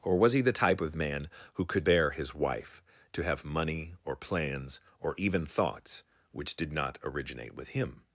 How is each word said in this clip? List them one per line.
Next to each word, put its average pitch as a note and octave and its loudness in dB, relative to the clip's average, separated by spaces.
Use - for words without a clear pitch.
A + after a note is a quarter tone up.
Or F#2 4
was A#2 8
he C3+ 4
the B2 6
type F#2 4
of D#2+ -2
man D2 -2
who F2+ -2
could E2+ 0
bear E2 6
his C#2+ -6
wife C#2 -4
to - -2
have D2+ -2
money D#2+ -2
or C#2 -4
plans C#2 -4
or D#2+ -2
even F2+ 0
thoughts - -2
which - -6
did D#2 -4
not C#2 -4
originate B1+ -8
with C2 -10
him? G#2+ -4